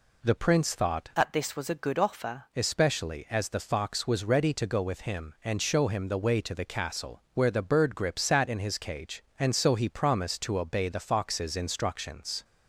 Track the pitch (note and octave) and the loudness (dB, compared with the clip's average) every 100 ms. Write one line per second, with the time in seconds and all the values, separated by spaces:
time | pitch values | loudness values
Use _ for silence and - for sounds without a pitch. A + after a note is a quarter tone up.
0 | _ _ A#2 A2 - E3+ D3+ - F2 D#2+ | _ _ 0 2 6 4 4 0 0 0
1 | - - - D#3 - - C#3 E3 C#3 C3+ | -2 0 0 0 -4 -6 -6 -2 -2 2
2 | G#3 - A#2 B2 - B2+ A#2 - D#3 - | 0 0 -8 -8 -8 -4 -2 2 2 2
3 | E2 D2+ - A2 G2+ G2 - A2 G#2 - | -6 -8 -4 -2 -2 -4 -2 -2 0 -4
4 | - A2 G2+ C3 D#3 C#3 A2 G#2+ F#2 F#2 | -2 -2 2 2 2 -2 -2 0 -2 -4
5 | - F2+ D#2+ - A#2 G#2+ - D#3 C3 G2+ | -6 -6 -8 -8 -4 -2 2 2 2 0
6 | F#2+ G2 A2 A#2 - F#2+ F2+ - E2 - | -2 0 2 2 0 -6 -4 -4 -4 -6
7 | C2+ A#1+ _ - B2+ G#2+ F#2 D3+ D3+ A2 | -10 -14 _ 2 2 2 2 4 4 0
8 | F#2 - - C#3+ B2+ G#2+ G#2 - - D2+ | -4 -2 2 2 2 -2 -2 -4 -6 -8
9 | - - _ - C3+ B2 D3+ A#2 A#2 - | -10 -14 _ -2 0 4 4 4 0 0
10 | D3 A2+ F2 - - F#2+ E2+ G#2 F#2 F2+ | 0 2 0 -4 -2 -2 0 0 0 -4
11 | - A2 - - E2 F2+ F2 - G2+ - | 0 0 0 -4 -2 -2 -4 -2 -2 -4
12 | - D#2 - - - _ | -12 -10 -10 -10 -10 _